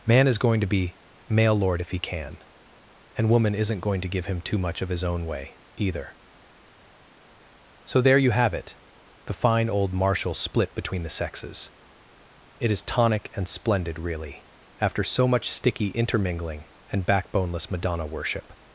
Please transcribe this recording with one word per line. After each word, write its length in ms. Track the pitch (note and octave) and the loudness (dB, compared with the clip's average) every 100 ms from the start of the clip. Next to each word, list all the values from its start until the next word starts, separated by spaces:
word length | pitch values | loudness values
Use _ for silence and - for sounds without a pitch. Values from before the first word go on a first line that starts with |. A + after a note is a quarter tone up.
Man 200 | - A#2+ | 6 6
is 140 | C3+ A2+ | 6 4
going 200 | A#2+ A2+ | 2 2
to 60 | G2 | 2
be 280 | G2 F2+ - - - - | 0 -2 -6 -20 -20 0
male 260 | A2 A2 | 2 4
Lord 240 | G#2+ F#2+ F2 | 4 2 0
if 120 | F2 | -2
he 80 | F2+ | -6
can. 400 | - E2+ C#2+ E2+ - - - - - - - | -4 -8 -10 -14 -20 -20 -20 -20 -20 -20 -10
And 140 | - A2 | 0 4
woman 240 | A#2 A2 | 4 4
isn't 280 | G#2 A2 G2+ | 0 -2 -2
going 200 | G#2 F#2+ | -2 -2
to 80 | F2 | -2
give 160 | F#2 | -4
him 160 | F2 F2+ | -4 -6
too 160 | - G#2 | -2 -2
much 240 | F2 E2 | -2 -4
of 80 | F2+ | -4
his 140 | F2 | -2
own 220 | F2+ F2 | -2 -2
way, 320 | E2 D2 C2+ - - - | -4 -6 -10 -18 -20 -4
either. 380 | G2+ E2 C2+ - - - - - - - - - - - - - - - - - | -4 -4 -10 -18 -20 -20 -20 -20 -20 -20 -20 -20 -20 -20 -20 -20 -20 -20 -20 -18
So 160 | - C3 | -2 2
there 180 | B2+ C3+ | 6 6
you 120 | C3 | 4
have 240 | A2 A#2+ | 4 2
it, 220 | E2 - - - - - - - | 0 -10 -18 -20 -20 -20 -16 -10
the 80 | |
fine 340 | G#2 A#2+ A2+ A2+ | 0 2 2 2
old 240 | G2+ G2 | 0 0
martial 400 | F#2 F#2+ F#2+ F2+ | 0 0 0 -2
split 420 | E2 - A#2 G2 | -2 0 0 0
between 280 | - - F#2 | -4 -6 -6
the 80 | E2 | -2
sexes. 600 | - E2+ - - - - - - - - - - - - - | -2 -2 -6 -4 -4 -4 -10 -20 -20 -20 -20 -20 -20 -20 -4
It 120 | A#2+ | 0
is 120 | G#2 | 0
tonic 480 | - - A#2 G#2+ - - | 0 2 2 2 -4 -6
and 100 | F#2 | -2
splendid, 520 | - - G2 E2+ E2 | -2 0 0 0 -6
really, 480 | E2+ D#2 D#2 - - - - - | -6 -6 -10 -14 -20 -20 -20 -4
after 240 | G2+ - | -2 0
so 240 | G2 - B2+ | 0 2 2
much 220 | B2 - | 2 0
sticky 380 | - - - G2+ | 0 0 0 -4
intermingling 760 | A#2 A2+ A2+ F#2 E2+ E2 D2+ - - - | -2 0 0 0 -2 -6 -8 -14 -20 -4
and 140 | G2+ | -2
backboneless 680 | F2+ G2 - G2 F2+ E2+ - | 2 2 2 -2 0 -2 -4
Madonna 360 | F2+ F2+ E2+ D#2 | -2 -2 -4 -4
worship. 500 | D#2 D2+ E2 - - - | -6 -6 -6 -10 -20 -20